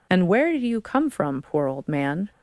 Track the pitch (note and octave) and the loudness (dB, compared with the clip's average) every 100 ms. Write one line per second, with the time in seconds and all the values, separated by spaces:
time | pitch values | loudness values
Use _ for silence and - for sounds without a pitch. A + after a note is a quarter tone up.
0 | _ F#3 F3 A3 D#4+ D#4 A#3+ A3+ - C4 | _ 2 4 4 2 0 -2 -4 -2 0
1 | D4+ - D3 C3+ - D3+ C#3 C3+ C#3+ D3 | 0 -2 -4 -4 -4 -2 -2 -4 -4 -2
2 | C#3 D#3 G3+ _ | -2 -2 -6 _